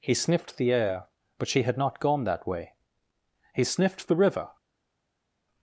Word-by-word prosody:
He 125 - +2
sniffed 170 +7 0
the 125 -3 +2
air, 100 -6 0 0.3
but - - -4
she 135 - +3
had 125 0 -1
not 135 0 -1
gone 145 -2 +2
that - - -3
way. - - -6 0.8
He 125 - +2
sniffed 190 +7 0
the 175 - +4
river. 195 +1 +2
135 Hz, 160 wpm, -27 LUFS, 125-170 Hz, 0.8 s, the